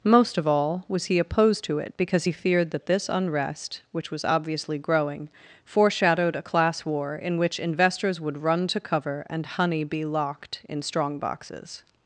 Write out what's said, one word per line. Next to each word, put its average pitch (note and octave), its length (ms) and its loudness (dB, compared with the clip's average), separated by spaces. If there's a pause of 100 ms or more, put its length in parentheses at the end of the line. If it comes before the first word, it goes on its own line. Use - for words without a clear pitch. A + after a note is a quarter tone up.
Most A3+ 340 6
of D#3 100 0
all D3+ 400 2
was F#3 180 -2
he F3+ 140 2
opposed G#3+ 460 4
to D3+ 120 -2
it - 180 -6
because F3+ 300 0
he F3+ 80 2
feared F3 400 0
that D3 160 -6
this F#3+ 220 0
unrest, D3+ 800 -4
which E3 220 -6
was D#3 120 -8
obviously D#3 540 -2
growing, D3+ 500 -2 (360)
foreshadowed F3 720 2
a D3+ 60 -6
class E3 440 0
war D3 300 -2
in F3 240 -4
which E3+ 200 0
investors F3+ 640 0
would D3 220 -6
run E3 240 2
to F#3+ 140 -2
cover D3 480 -2
and D#3+ 180 -4
honey D#3+ 380 0
be D#3 200 -4
locked D3+ 640 -4
in D3 140 -6
strong D3 360 -2
boxes. - 640 -10 (240)